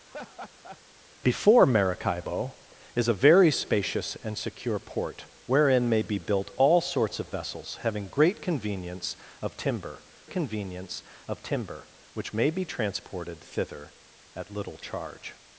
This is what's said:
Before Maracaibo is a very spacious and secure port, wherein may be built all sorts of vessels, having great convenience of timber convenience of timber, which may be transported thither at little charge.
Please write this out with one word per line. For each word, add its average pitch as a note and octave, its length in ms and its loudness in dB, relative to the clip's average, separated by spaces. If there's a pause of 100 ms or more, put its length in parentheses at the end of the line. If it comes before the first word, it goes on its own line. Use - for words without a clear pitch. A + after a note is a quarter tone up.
(1200)
Before G3+ 400 8
Maracaibo F#2+ 880 0 (420)
is A#2+ 140 2
a A2+ 60 2
very D#3 360 8
spacious - 720 -2
and G#2+ 140 -6
secure A2 420 -4
port, - 460 -6 (220)
wherein C3 420 4
may A2 140 4
be G#2 160 -2
built G2 380 0
all D#3+ 260 4
sorts - 380 -2
of G2 100 -6
vessels, - 520 -8
having G#2 260 -2
great D#3+ 340 2
convenience G2 760 -4 (240)
of G#2 160 -4
timber F2+ 460 -6 (280)
convenience G2+ 720 -6 (240)
of - 160 -6
timber, G#2+ 440 -6 (280)
which - 180 -6
may A#2+ 160 2
be F3+ 160 -4
transported F2+ 760 -6
thither D2+ 520 -6 (420)
at F2+ 140 -10
little G2+ 280 -6
charge. - 580 -10 (240)